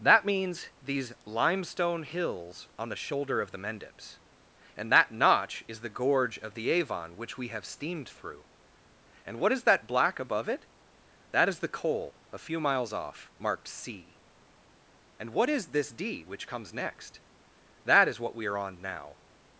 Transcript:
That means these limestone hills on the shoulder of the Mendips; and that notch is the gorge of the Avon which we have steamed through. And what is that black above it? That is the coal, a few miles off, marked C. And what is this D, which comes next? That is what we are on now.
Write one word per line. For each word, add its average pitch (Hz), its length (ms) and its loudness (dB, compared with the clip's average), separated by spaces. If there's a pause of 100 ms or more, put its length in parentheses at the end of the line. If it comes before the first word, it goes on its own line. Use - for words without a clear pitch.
That 185 240 8
means 190 440 -2 (120)
these 131 320 -4 (140)
limestone 170 720 0
hills 123 760 -6
on 117 120 -6
the 107 60 -4
shoulder 135 440 -2
of 104 120 -2
the 95 80 -10
Mendips; 101 580 -10 (580)
and 113 160 -2
that 147 200 8
notch 113 560 4
is 110 140 -10
the 110 120 -8
gorge 127 460 2
of 107 160 -10
the 117 160 -2
Avon 98 440 -2
which 113 220 -8
we 123 120 -6
have 107 160 -8
steamed 156 440 -8
through. - 380 -14 (760)
And 113 160 -8
what 185 120 4
is 262 140 -2
that 202 200 4
black 135 340 2
above 120 300 -2
it? 254 160 -4 (640)
That 147 180 4
is 180 120 -2
the - 80 -2
coal, 104 520 -2 (120)
a - 80 -10
few 160 200 -6
miles 135 320 0
off, 80 460 -8
marked 107 300 -2
C. - 520 -12 (1000)
And 113 160 -10
what 233 160 4
is 254 180 0
this 143 220 0
D, 120 340 -8
which 95 240 -10
comes 117 260 -8
next? - 480 -8 (640)
That 180 220 8
is 117 140 -4
what 117 160 -4
we 110 100 -4
are 101 120 -2
on 95 220 -6
now. 82 380 -8 (420)